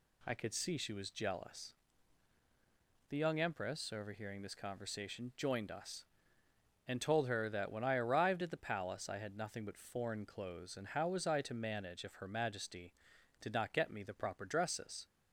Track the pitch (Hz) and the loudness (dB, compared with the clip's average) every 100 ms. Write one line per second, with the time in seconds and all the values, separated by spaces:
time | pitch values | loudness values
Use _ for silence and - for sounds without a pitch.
0 | _ _ - 123 117 - - 156 - 101 | _ _ -4 -2 0 0 0 0 -2 -4
1 | 98 - 107 90 - - - _ _ _ | -6 0 0 0 -4 -12 -14 _ _ _
2 | _ _ _ _ _ _ _ _ _ _ | _ _ _ _ _ _ _ _ _ _
3 | _ 143 156 156 170 156 104 160 - 110 | _ 2 4 4 2 2 -2 -2 -4 -4
4 | 104 98 101 98 98 - 104 98 101 - | -4 -6 -6 -6 -8 -6 -6 -4 -6 -4
5 | 101 - 123 - 135 123 95 90 - - | -4 -4 -6 0 2 2 0 -6 -8 -12
6 | - _ _ _ _ _ _ _ - 123 | -12 _ _ _ _ _ _ _ -4 0
7 | - 156 127 117 110 104 98 107 127 131 | 6 6 6 2 2 0 0 0 2 4
8 | 117 139 185 180 170 151 - 107 92 95 | 6 6 6 4 -2 -4 -2 0 0 -2
9 | - 101 107 101 107 117 101 - - 123 | -4 -4 -4 -4 -4 -4 -6 -8 -6 -2
10 | 117 110 101 - 95 85 87 - 95 143 | 0 0 -4 -4 -4 -4 -8 -8 -2 2
11 | 170 185 170 151 139 120 110 107 92 87 | 2 2 4 2 2 -2 0 0 -2 -8
12 | 98 - 98 110 117 101 - 92 87 _ | -10 -8 -4 2 2 0 -6 -8 -12 _
13 | - - _ _ 113 113 107 - - 107 | -20 -20 _ _ 0 0 2 2 2 -2
14 | 98 - 101 90 95 156 175 - - - | -8 -2 -2 -2 0 2 2 0 -6 -10
15 | - _ _ | -12 _ _